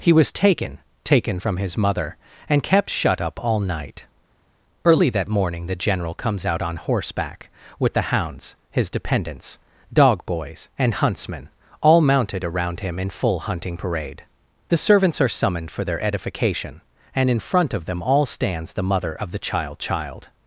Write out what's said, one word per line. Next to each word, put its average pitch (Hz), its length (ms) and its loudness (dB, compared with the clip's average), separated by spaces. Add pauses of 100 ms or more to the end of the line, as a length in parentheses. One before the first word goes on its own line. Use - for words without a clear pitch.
He 170 120 6
was 156 180 6
taken, - 480 0 (240)
taken 117 360 2
from 92 200 -2
his 92 200 -2
mother 95 380 0 (340)
and 147 140 4
kept - 260 2
shut - 320 0
up 82 220 -4
all 110 160 0
night. 82 460 -4 (800)
Early 165 240 6
that 98 180 0
morning 87 400 0
the 92 80 -2
general 90 380 -2
comes 101 320 -4
out 87 160 0
on 85 160 -4
horseback, - 720 -4 (280)
with - 160 0
the 104 100 0
hounds, 82 520 -4 (160)
his 113 180 0
dependents, 82 720 -4 (320)
dog 120 300 4
boys, 82 480 -6 (100)
and 123 140 2
huntsmen, - 560 -4 (340)
all 160 160 8
mounted 131 460 2
around 87 340 -2
him 90 220 -4
in 95 80 -2
full 95 320 0
hunting 87 360 -4
parade. 78 460 -6 (460)
The 170 100 2
servants 190 420 4
are 135 80 4
summoned 90 440 -2
for 101 120 -4
their 85 200 -2
edification, 92 800 -4 (340)
and 131 120 2
in 120 120 2
front 175 340 0
of 85 120 -4
them 87 140 -2
all 135 240 2
stands 87 500 -4
the 95 100 -2
mother 92 320 0
of 90 160 -6
the 104 80 -6
child 76 400 -4
child. 76 480 -6 (180)